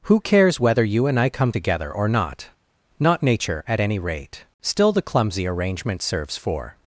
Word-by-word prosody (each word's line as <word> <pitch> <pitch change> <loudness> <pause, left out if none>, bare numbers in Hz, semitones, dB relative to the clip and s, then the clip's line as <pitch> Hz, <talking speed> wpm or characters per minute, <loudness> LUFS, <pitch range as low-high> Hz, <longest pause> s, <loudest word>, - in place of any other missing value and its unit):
Who 210 +2 +5
cares 195 -6 +4
whether 120 -1 +4
you 115 +5 +1
and 135 -4 +1
I 130 +3 +3
come 130 -2 0
together 85 -10 -3
or 105 +6 -2
not? 115 +1 -2 0.5
Not 165 +2 +3
nature, 105 - 0
at 110 -1 -1
any 105 0 0
rate 80 -6 -8 0.2
Still, 210 +1 +3
the 195 -3 0
clumsy 105 - -1
arrangement 90 +2 -4
serves, 75 -2 -3
for - - -7
115 Hz, 180 wpm, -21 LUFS, 90-135 Hz, 0.5 s, Who